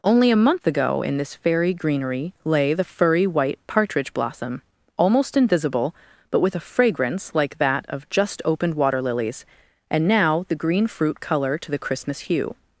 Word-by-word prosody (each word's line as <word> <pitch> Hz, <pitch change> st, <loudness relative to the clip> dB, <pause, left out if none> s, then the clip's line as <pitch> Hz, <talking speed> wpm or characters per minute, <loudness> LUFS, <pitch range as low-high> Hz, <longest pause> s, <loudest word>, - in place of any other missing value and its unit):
Only 240 Hz, +5 st, +6 dB
a -, -, +5 dB
month 275 Hz, +12 st, +4 dB
ago 145 Hz, -3 st, +1 dB
in 140 Hz, -, -2 dB
this 140 Hz, 0 st, -5 dB
fairy 170 Hz, +2 st, +1 dB
greenery 145 Hz, -1 st, -3 dB
lay 150 Hz, -2 st, +2 dB
the 185 Hz, -, 0 dB
furry 175 Hz, +1 st, +2 dB
white 145 Hz, -6 st, -1 dB
partridge 195 Hz, -, 0 dB
blossom, 120 Hz, +1 st, -5 dB, 0.3 s
almost 255 Hz, +11 st, +3 dB
invisible, 160 Hz, -, +2 dB, 0.4 s
but -, -, +3 dB
with 185 Hz, 0 st, +1 dB
a -, -, -2 dB
fragrance 190 Hz, -, 0 dB
like 150 Hz, -3 st, 0 dB
that 140 Hz, -2 st, +1 dB
of 140 Hz, +1 st, -9 dB
just 200 Hz, 0 st, 0 dB
opened 165 Hz, +1 st, 0 dB
water 135 Hz, -3 st, +1 dB
lilies, 120 Hz, -2 st, -3 dB, 0.5 s
and 155 Hz, +1 st, +2 dB
now 180 Hz, -6 st, +3 dB
the 165 Hz, -, -1 dB
green 170 Hz, +8 st, +1 dB
fruit 155 Hz, -8 st, -2 dB
color 145 Hz, -2 st, -1 dB
to -, -, -13 dB
the 145 Hz, -, -1 dB
Christmas 140 Hz, +1 st, -5 dB
hue. -, -, -2 dB
160 Hz, 175 wpm, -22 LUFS, 140-185 Hz, 0.5 s, Only